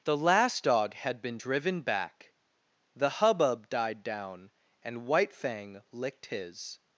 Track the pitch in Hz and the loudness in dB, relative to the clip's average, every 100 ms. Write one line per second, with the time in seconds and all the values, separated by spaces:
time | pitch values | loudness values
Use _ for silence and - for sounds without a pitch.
0 | - 147 165 190 240 - 147 117 104 - | 0 2 4 6 4 2 2 4 2 -4
1 | 131 120 120 117 123 139 160 180 127 101 | -6 -4 -8 -8 -2 -2 0 -2 -2 -2
2 | 87 _ - _ _ _ _ _ _ - | -4 _ -20 _ _ _ _ _ _ -2
3 | 139 - 214 190 143 113 107 123 113 110 | -2 4 4 6 2 2 -4 -2 -2 -4
4 | 107 104 98 92 95 _ _ _ 117 120 | -6 -6 -6 -10 -16 _ _ _ -10 -8
5 | 120 160 202 - 131 107 101 98 _ 117 | 2 2 2 -4 -6 -6 -10 -16 _ -8
6 | 131 _ - 110 87 90 - - _ | -8 _ -10 -8 -8 -12 -14 -16 _